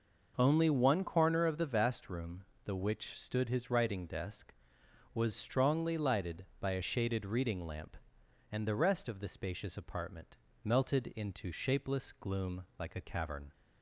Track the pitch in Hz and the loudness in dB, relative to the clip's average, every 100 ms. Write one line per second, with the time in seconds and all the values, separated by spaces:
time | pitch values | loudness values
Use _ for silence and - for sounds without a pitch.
0 | _ _ _ - 131 156 165 139 127 170 | _ _ _ 2 4 6 4 6 6 6
1 | 190 165 160 165 165 151 156 117 117 - | 2 2 4 4 2 0 0 4 4 2
2 | - 87 85 90 - _ - 95 101 107 | -6 -6 -4 -8 -14 _ -4 0 0 -2
3 | - - - 127 120 123 - 120 117 95 | -6 -8 -4 -2 0 -2 2 2 2 -2
4 | 85 82 90 - - _ _ _ - - | -4 -4 -6 -8 -16 _ _ _ -20 -20
5 | - 117 113 - - 131 135 160 165 165 | -8 -2 0 -2 -4 2 2 2 0 0
6 | 147 110 87 85 95 - 95 95 - - | 2 2 0 -6 -12 -4 -2 0 0 0
7 | 117 113 101 117 127 95 82 76 80 - | 0 0 0 0 0 -2 -4 -6 -8 -16
8 | - - _ _ _ 107 107 107 175 185 | -20 -20 _ _ _ -4 0 2 2 2
9 | - 98 98 - 95 90 98 101 - 90 | -4 -6 -8 -4 -4 -4 -6 -8 -6 -6
10 | 85 82 - - _ _ 107 123 131 139 | -6 -8 -14 -20 _ _ 2 2 2 0
11 | 117 - 104 - 92 - - 139 135 135 | -2 -4 -4 -4 -6 -4 0 0 0 -4
12 | - - 98 95 92 90 90 - 85 87 | -4 -8 -4 -2 -2 -4 -10 -8 -6 -6
13 | - 90 78 73 71 _ _ _ | -6 -4 -4 -6 -10 _ _ _